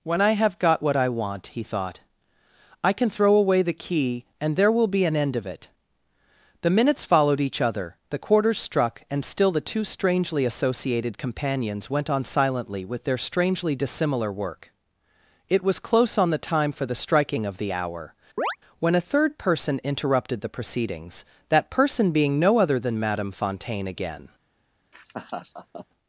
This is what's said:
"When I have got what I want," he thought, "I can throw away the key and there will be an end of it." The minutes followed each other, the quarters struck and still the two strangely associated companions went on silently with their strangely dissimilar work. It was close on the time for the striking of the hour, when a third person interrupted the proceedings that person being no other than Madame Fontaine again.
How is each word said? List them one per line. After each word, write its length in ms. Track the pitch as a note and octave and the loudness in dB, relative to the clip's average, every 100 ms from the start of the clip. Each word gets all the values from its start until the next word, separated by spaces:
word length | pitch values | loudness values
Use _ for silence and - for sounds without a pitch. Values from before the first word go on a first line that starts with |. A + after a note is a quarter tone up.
"When 160 | D#3+ E3+ | -2 2
I 120 | G3+ | 2
have 260 | G#3+ G#3+ F#3 | 4 0 4
got 240 | E3+ D#3+ | 2 4
what 160 | D3 C#3 | 2 2
I 120 | B2+ | 2
want," 380 | A#2 G2+ G2 - | 0 -4 -6 -8
he 140 | A#2 | -10
thought, 380 | A2 G#2 F#2 - _ _ _ _ _ _ _ _ | -4 -4 -4 -8 _ _ _ _ _ _ _ _
"I 80 | F3+ | 0
can 200 | G3+ A#3 | 2 -2
throw 240 | - G3+ | 4 4
away 260 | G#3 F#3+ F#3 | 6 6 2
the 120 | F3 | 2
key 520 | E3 - E3+ C3 B2 - _ | -4 -2 0 0 -2 -8 _
and 160 | D#3 | -2
there 160 | D3+ G3+ | 2 2
will 160 | A3+ A3 | 4 2
be 180 | G3 | 2
an 100 | F3 | 2
end 200 | D#3 C#3+ | 2 0
of 100 | B2 | -2
it." 240 | F#2+ E2 - _ _ _ _ _ _ _ _ _ | -6 -12 -18 _ _ _ _ _ _ _ _ _
The 80 | E3+ | 0
minutes 340 | F#3+ C4 C#4+ | 4 4 2
followed 340 | - D#3+ D3 C#3+ | 2 4 4 2
each 220 | C#3 - | -2 0
other, 360 | B2 G#2 E2+ - _ | -2 -2 -8 -12 _
the 80 | - | -10
quarters 420 | - G#3+ G#3+ A3 | 0 2 2 -2
struck 440 | - D3+ A#2 - _ | -2 0 0 -2 _
and 120 | C#3+ | -6
still 280 | - - G3 | -6 0 2
the 100 | D#3 | 2
two 220 | - A3 | -4 -6
strangely 600 | G#3 - F#3+ F3+ F3 D3+ | -6 -2 0 0 0 0
associated 760 | B2 - C3 B2+ C3+ A#2 A#2 - | -2 0 -2 -2 -2 -2 -2 -6
companions 680 | C3 - C#3 C3+ A2 G#2 - | -8 -6 -4 -2 -4 -6 -4
went 220 | C#3+ D3 | -4 -2
on 160 | C#3 | -4
silently 580 | A#2+ D3 C3+ B2+ A2 G2+ | -2 0 0 0 -4 -8
with 200 | F#2 A#2+ | -6 -6
their 160 | - B2+ | -4 -4
strangely 560 | - F3+ F3+ F#3 E3+ | -2 -2 0 -2 -4
dissimilar 580 | C3+ C#3 - D3+ C3 G#2+ | -4 -4 -4 -2 -2 -4
work. 400 | G2 F#2+ D2+ - _ _ _ _ _ _ _ _ | -4 -8 -8 -20 _ _ _ _ _ _ _ _
It 120 | F#3 | 0
was 180 | F#3 F#3 | 0 -2
close 380 | - A3+ A#3+ - | 0 2 2 2
on 140 | F3 | 2
the 80 | D#3 | 0
time 320 | - D#3+ D3 | -2 0 0
for 160 | - B2 | -2 -6
the 80 | |
striking 500 | B2 - D#3 D3 C3 | -4 0 0 2 -2
of 120 | G#2 F#2 | -4 -4
the 140 | G2+ | -4
hour, 440 | F2+ F2 E2+ D#2 _ _ - E4 - _ _ | -4 -6 -8 -14 _ _ -6 -6 -6 _ _
when 160 | E3 | 2
a 60 | F3+ | 2
third 360 | - C#4+ D4+ - | 2 2 2 0
person 440 | F#3+ D#3+ - C#3 | -2 0 0 -2
interrupted 560 | C#3 C#3 C#3+ C3 - A#2 | -2 -2 2 0 0 -6
the 160 | G#2 | -6
proceedings 680 | - A2+ B2+ A2 E2 E2+ - - _ _ | -8 -6 -4 -4 -6 -10 -16 -20 _ _
that 220 | D#3 - | 2 2
person 420 | - C#4 - G3 | 0 2 4 2
being 260 | D3+ D3 C#3+ | 4 2 4
no 200 | F3 A#3 | 4 4
other 200 | E3 C3 | 4 2
than 220 | A#2+ A2+ | 0 0
Madame 320 | A2 G#2 G2+ | 0 -2 -4
Fontaine 560 | - G2+ G2 - G#2 F#2+ | -2 -4 -4 -6 -6 -6
again. 400 | F#2 F2 D#2 C#2 _ _ _ _ _ _ - - - - - - - - F2+ - _ | -6 -8 -8 -16 _ _ _ _ _ _ -20 -16 -16 -10 -12 -12 -20 -16 -16 -16 _